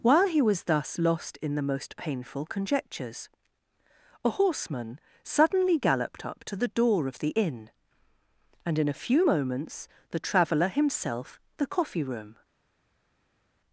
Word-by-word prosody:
While 305 +12 +7
he 320 -5 +3
was 210 -7 +3
thus 150 -3 0
lost 165 -1 0
in 150 -2 -2
the 145 - -1
most 140 0 -3
painful 140 0 -6
conjectures, 200 +11 -3 1.0
a - - +4
horseman 145 - -1 0.3
suddenly 365 +3 +4
galloped - - 0
up - - -9
to 200 - -6
the 245 +5 0
door 215 - +2
of 130 - -11
the 150 - -2
inn; 140 - -1 1.0
and 160 -2 0
in 150 -2 +3
a 140 - -8
few 300 +9 +4
moments 140 - 0 0.2
the 165 - -3
traveller 175 -2 +3
himself 270 - -1 0.2
the 285 - 0
coffee 325 - -1
room. 115 -6 -7
170 Hz, 140 wpm, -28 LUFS, -, 1.0 s, While